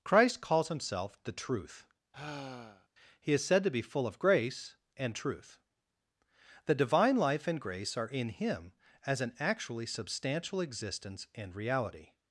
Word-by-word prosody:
Christ 230 +5 +7
calls 160 -1 +3
Himself 155 -6 -4
the - - -6
Truth: - - -6 1.4
He 150 - -1
is 140 0 +4
said 190 +6 +5
to 195 - +3
be 115 - 0
full 115 +3 -2
of - - -7
grace 155 -10 +3 0.2
and 130 -4 -3
truth. - - -6 1.1
The 155 - +5
Divine 155 - +6
life 150 - +2
and 165 -3 -1
grace 95 -2 -5
are 115 -2 -2
in 125 -4 -3
Him 200 - -4 0.3
as 135 -1 +1
an 125 -2 -3
actually 120 - -2
substantial 145 - -3
existence 105 - -6
and 100 -5 -10
reality. 115 0 -3
135 Hz, 145 wpm, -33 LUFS, 115-170 Hz, 1.4 s, Christ